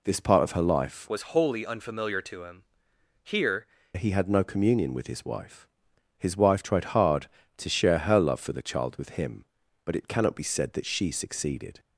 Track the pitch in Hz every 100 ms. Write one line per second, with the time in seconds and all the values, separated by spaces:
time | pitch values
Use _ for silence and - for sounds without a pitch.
0 | - 95 - 95 69 90 85 76 67 -
1 | - 107 - 165 156 113 107 113 117 110
2 | 107 98 - 95 87 90 _ _ _ _
3 | _ _ - 208 131 98 - _ _ 95
4 | 107 98 92 101 95 98 104 120 71 64
5 | - 64 - 55 - - _ _ _ _
6 | _ _ 92 95 101 98 - 95 - 117
7 | 90 73 - _ _ - - - 95 82
8 | 78 107 78 64 - 64 - 67 64 -
9 | 69 - 69 52 - _ _ _ - 85
10 | - 113 107 - - - 73 - - -
11 | 90 - - - 76 67 - - _